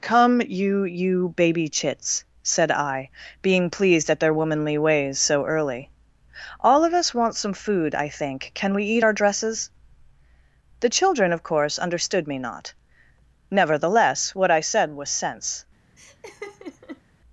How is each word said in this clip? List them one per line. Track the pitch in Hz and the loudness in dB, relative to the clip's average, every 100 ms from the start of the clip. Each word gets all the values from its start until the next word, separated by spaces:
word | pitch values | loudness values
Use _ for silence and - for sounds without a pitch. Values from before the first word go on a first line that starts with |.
"Come, | - 240 240 247 | 4 4 6 4
you | - 185 196 196 | 0 -2 0 0
you | 190 175 185 185 180 | -2 -2 0 0 -2
baby | 165 170 165 156 | 2 2 2 -2
chits," | - 151 - - - - _ | -2 -4 -4 -6 -6 -8 _
said | - - 160 | -4 0 0
I, | - 143 135 135 - - - | 0 -2 -6 -10 -20 -20 -4
being | 190 185 175 | 2 2 2
pleased | - 190 165 - | 0 4 4 2
at | 156 | 0
their | 160 | 2
womanly | 156 160 151 151 147 | 2 0 -2 -2 0
ways, | 156 151 139 135 | 2 2 0 -2
so | - 147 | 0 0
early; | 139 156 147 123 - _ _ _ _ - - - | 0 -2 -2 -6 -14 _ _ _ _ -20 -20 0
"all | 226 277 | 4 4
of | 330 | 4
us | 349 330 | 2 0
want | 240 226 | 0 -2
some | - 208 | -2 -6
food, | 190 - 196 156 | -6 -2 0 0
I | 143 147 | -2 -6
think. | - 147 135 - | -6 -8 -8 -12
Can | - 196 | -6 -2
we | 196 | -2
eat | 208 233 | 0 2
our | 220 | 2
dresses?" | 208 202 202 220 220 - _ - - - _ _ _ _ _ _ - | 2 0 0 -6 -6 -10 _ -20 -20 -20 _ _ _ _ _ _ -4
The | 240 | -2
children, | - 381 294 185 | 2 2 2 2
of | 170 | 0
course, | - 156 151 - | -2 0 0 -2
understood | 175 170 - 190 151 | -4 -4 -2 -2 -2
me | 135 | -8
not; | 123 76 - - _ _ _ _ _ _ _ | -8 -12 -16 -20 _ _ _ _ _ _ _
nevertheless, | 196 165 151 160 226 165 139 - | 0 2 2 2 4 2 0 -6
what | 190 185 | 0 2
I | 160 | 2
said | - 220 160 | 2 0 0
was | 143 143 | -4 -8
sense. | - 170 117 - - _ _ _ _ - _ 415 - 415 - 349 _ - 285 _ _ _ | -6 -6 -8 -10 -12 _ _ _ _ -20 _ -20 -16 -16 -14 -20 _ -20 -20 _ _ _